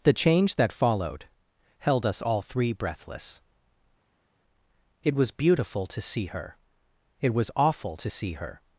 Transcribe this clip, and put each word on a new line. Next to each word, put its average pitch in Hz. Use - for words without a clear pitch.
The 147
change 175
that 117
followed, 95
held 127
us 98
all 110
three 117
breathless. -
It 143
was 135
beautiful 139
to -
see 104
her. -
It 120
was 117
awful 139
to -
see 92
her. -